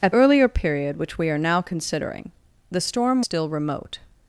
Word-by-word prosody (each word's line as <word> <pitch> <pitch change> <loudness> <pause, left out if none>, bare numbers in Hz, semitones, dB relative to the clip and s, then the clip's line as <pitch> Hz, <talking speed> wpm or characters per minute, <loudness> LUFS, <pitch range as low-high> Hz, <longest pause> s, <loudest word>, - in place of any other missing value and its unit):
At 195 - +4
earlier 265 +2 +7
period 145 -8 -3
which 160 - -7
we 165 -2 0
are 150 - -1
now 170 +3 +2
considering, 175 -3 -6 0.4
the 180 - -1
storm 250 +6 +1
still 165 -9 -2
remote. 150 -2 -5
170 Hz, 170 wpm, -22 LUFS, 155-240 Hz, 0.4 s, earlier